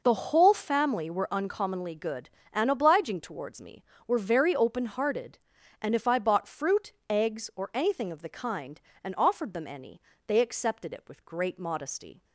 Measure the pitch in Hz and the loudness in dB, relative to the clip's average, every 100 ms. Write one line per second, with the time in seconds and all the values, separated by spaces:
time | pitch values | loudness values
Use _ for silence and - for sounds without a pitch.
0 | 247 220 - 320 370 415 - 285 294 208 | 2 0 2 6 6 6 0 0 2 0
1 | 160 175 - 196 196 - 190 185 175 160 | -2 -4 -2 -2 -4 -4 -4 -2 -6 -6
2 | 170 131 131 _ _ 214 240 262 302 370 | -6 -6 -10 _ _ -2 0 4 6 6
3 | 285 185 - 151 139 - 90 - _ - | 2 -6 -8 -10 -10 -12 -18 -18 _ -20
4 | - 240 196 240 330 339 233 247 240 - | -2 -2 2 4 4 4 2 0 -6 -2
5 | 285 190 - - _ _ - _ 214 226 | -2 -4 -8 -18 _ _ -20 _ -2 0
6 | 247 247 208 208 - - 311 415 - _ | 2 2 4 2 0 -4 2 2 0 _
7 | _ 208 226 220 - - 196 240 349 - | _ 0 0 -2 -12 -8 -6 0 0 -2
8 | 196 160 165 - 247 185 135 151 _ _ | -6 -6 -10 -8 -6 -4 -6 -14 _ _
9 | 190 180 302 403 262 170 147 139 123 - | -10 2 2 2 -8 -8 -10 -12 -14 -20
10 | _ _ - 214 233 - 226 - 156 - | _ _ 0 2 2 -2 -4 -4 -10 -10
11 | - 147 - 165 185 180 170 156 135 - | -14 -20 -10 -4 -4 -4 -4 -4 -6 -10
12 | 85 139 _ | -14 -20 _